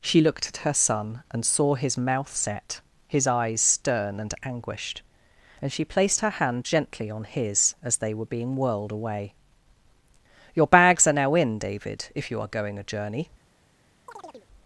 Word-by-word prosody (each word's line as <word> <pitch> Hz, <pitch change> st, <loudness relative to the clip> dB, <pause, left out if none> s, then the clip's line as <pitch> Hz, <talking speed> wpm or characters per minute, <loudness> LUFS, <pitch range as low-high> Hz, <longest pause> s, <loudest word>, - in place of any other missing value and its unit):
She 165 Hz, -, +5 dB
looked 160 Hz, -1 st, +1 dB
at -, -, -11 dB
her 150 Hz, -, +1 dB
son 110 Hz, -2 st, +1 dB
and 115 Hz, 0 st, -5 dB
saw 145 Hz, +3 st, +3 dB
his 135 Hz, -3 st, -2 dB
mouth 130 Hz, +2 st, -2 dB
set, 105 Hz, -1 st, -4 dB, 0.3 s
his 140 Hz, -2 st, +1 dB
eyes 115 Hz, -3 st, 0 dB
stern 100 Hz, +1 st, +2 dB
and 105 Hz, -1 st, -7 dB
anguished, 120 Hz, -3 st, -8 dB, 0.6 s
and 140 Hz, 0 st, -5 dB
she 155 Hz, -, -2 dB
placed 195 Hz, +4 st, +2 dB
her 215 Hz, -, +1 dB
hand 125 Hz, -10 st, -2 dB
gently 140 Hz, -7 st, -2 dB
on 110 Hz, 0 st, -9 dB
his 105 Hz, -2 st, +2 dB
as 120 Hz, -2 st, +1 dB
they 110 Hz, -1 st, -5 dB
were 110 Hz, 0 st, -8 dB
being 120 Hz, +3 st, -5 dB
whirled 110 Hz, -6 st, -2 dB
away. 105 Hz, -2 st, -7 dB, 1.2 s
"Your 155 Hz, -2 st, +4 dB
bags 180 Hz, -2 st, +9 dB
are 155 Hz, -, +5 dB
now 140 Hz, +1 st, +2 dB
in, 120 Hz, -11 st, +2 dB
David, 100 Hz, -1 st, -8 dB
if -, -, -7 dB
you -, -, -6 dB
are -, -, -8 dB
going 105 Hz, -2 st, -6 dB
a 100 Hz, -, -11 dB
journey." 105 Hz, -, -7 dB
120 Hz, 170 wpm, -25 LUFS, 105-145 Hz, 1.2 s, bags